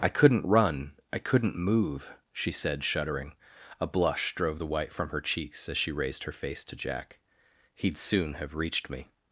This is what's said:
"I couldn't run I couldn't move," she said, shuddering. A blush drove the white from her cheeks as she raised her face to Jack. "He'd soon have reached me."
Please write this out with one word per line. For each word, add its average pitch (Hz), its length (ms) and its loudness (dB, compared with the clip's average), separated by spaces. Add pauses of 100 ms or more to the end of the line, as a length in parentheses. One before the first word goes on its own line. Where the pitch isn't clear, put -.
"I - 60 4
couldn't 123 360 6
run 82 480 4 (200)
I - 60 -4
couldn't 113 380 2
move," 87 580 0 (180)
she - 200 -4
said, 73 320 -2
shuddering. 73 500 -4 (480)
A 87 60 -2
blush 85 460 2
drove 80 280 -2
the 80 60 -4
white 76 260 -2
from 82 180 -4
her 76 120 -4
cheeks - 460 -4
as - 100 -4
she - 140 -2
raised 69 320 -2
her 76 80 -6
face 71 340 -6
to - 100 -12
Jack. - 420 -8 (560)
"He'd 85 240 -2
soon 82 360 2
have 73 200 -8
reached 80 360 -2
me." 67 180 -8 (240)